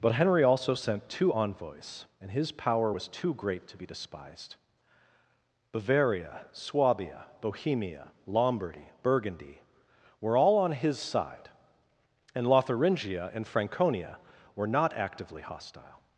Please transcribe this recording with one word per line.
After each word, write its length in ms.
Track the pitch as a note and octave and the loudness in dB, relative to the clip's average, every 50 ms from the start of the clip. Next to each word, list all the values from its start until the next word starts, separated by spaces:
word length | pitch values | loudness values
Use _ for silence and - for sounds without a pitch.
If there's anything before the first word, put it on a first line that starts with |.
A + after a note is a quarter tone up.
But 120 | - A#2 A#2 | 4 2 4
Henry 300 | B2+ E3+ F#3+ F3+ E3+ C#3+ | 4 4 6 6 6 6
also 300 | B2+ B2+ C3 - - B2+ | 6 6 4 2 0 -2
sent 340 | B2 - A#2+ G#2 G2+ - | 0 0 -2 -2 -2 -4
two 240 | - - - F#3+ F3+ | -10 -2 2 2 2
envoys, 760 | B2 A2 G#2+ G2+ F#2+ - F2 D#2 C#2+ D2 - - - - - _ _ _ | 4 2 0 0 -2 -6 -10 -12 -12 -14 -18 -18 -18 -18 -20 _ _ _
and 100 | F#2+ G2 | -14 -6
his 220 | G2 C3+ D#3+ D#3 | -4 -4 -4 -4
power 400 | - - - C3+ A#2 A2+ A2+ | -6 -4 0 0 2 2 2
was 200 | G#2+ G2+ F#2 - | 0 0 -2 -6
too 280 | - - - - F3+ C#3+ | -10 -10 -4 -4 -4 -4
great 320 | G#2 G2 G2+ F#2 F2+ - | -2 -2 -4 -4 -4 -8
to 100 | - - | -16 -16
be 80 | F2+ F2+ | -16 -14
despised. 720 | D#2+ D2+ - - - - D2 C#2+ C#2 D2+ - - - - _ _ _ _ _ _ _ _ _ _ _ _ _ _ _ _ _ _ _ _ _ _ _ | -14 -12 -14 -14 -14 -14 -16 -14 -16 -18 -18 -20 -20 -20 _ _ _ _ _ _ _ _ _ _ _ _ _ _ _ _ _ _ _ _ _ _ _
Bavaria, 720 | - A2+ G2+ G#2+ C3+ C#3+ C#3+ B2 G#2 F2+ E2 D2+ - - - - | -8 -6 0 2 4 4 4 2 2 -2 -4 -10 -14 -16 -18 -18
Swabia, 760 | - - - - - C#3+ C#3 B2+ A#2 G2+ F#2+ D#2 - - - - - - | -18 -14 -14 -4 0 2 4 4 4 2 -2 -10 -10 -16 -18 -20 -14 -6
Bohemia, 680 | - A2 G2+ - - D#3 C#3+ A#2+ G#2 F2+ D#2 C#2+ C#2 - _ _ _ | -6 -6 -6 -2 -2 0 0 0 -2 -4 -8 -12 -16 -20 _ _ _
Lombardy, 640 | - G2 A2+ B2 B2+ B2 G#2+ F#2+ E2+ D#2 D2 D2 - - _ - | -2 2 2 2 2 0 -2 -6 -8 -10 -14 -20 -20 -20 _ 0
Burgundy 580 | B2+ C3 C3 G#2 G#2 F2+ D2+ D2 C#2+ D2 - _ _ _ _ _ _ _ _ _ - _ _ | 2 2 2 0 -4 -8 -8 -14 -18 -20 -20 _ _ _ _ _ _ _ _ _ -20 _ _
were 160 | G#2+ A2 A2+ | -2 2 4
all 220 | B2+ D3 F#3+ G#3+ | 4 6 6 6
on 140 | G#3 F#3+ F3 | 4 2 2
his 260 | D3+ B2 D3+ D#3 C#3 | 0 0 0 -2 -2
side, 520 | - - - - A2 E2 C#2 B1+ - - - - _ _ _ _ _ _ _ _ _ _ _ _ _ _ - _ | -2 -6 -2 -2 -2 -2 -2 -10 -18 -20 -20 -20 _ _ _ _ _ _ _ _ _ _ _ _ _ _ -10 _
and 140 | B2+ A#2+ | -2 4
Lotharingia 840 | B2 C3 C3 B2+ - B2 A#2 D3 F#3 F#3+ D3 G#2+ G2+ F#2 F2 F2 F#2 - | 6 6 6 6 2 0 2 2 2 2 0 -2 -4 -4 -4 -6 -6 -6
and 120 | A2 A2 | -8 -8
Franconia 720 | - - A2+ G#2 G#2 - - F3+ F3 B2 F#2 E2 - F2+ - - - - - - - _ | 0 0 0 0 0 0 2 2 2 2 0 -4 -8 -14 -18 -20 -20 -20 -20 -20 -16 _
were 120 | G2+ G#2 | -4 -2
not 260 | G#2+ A2+ C#3+ E3 D#3+ - | 0 2 2 2 2 0
actively 480 | A2+ G2+ F#2 - - G2 - E2 D2+ - | -2 -6 -6 -6 -10 -12 -12 -12 -14 -12
hostile. 600 | - F2 - - - - - A#1+ - - - _ _ _ | -12 -14 -14 -14 -18 -20 -20 -20 -20 -20 -20 _ _ _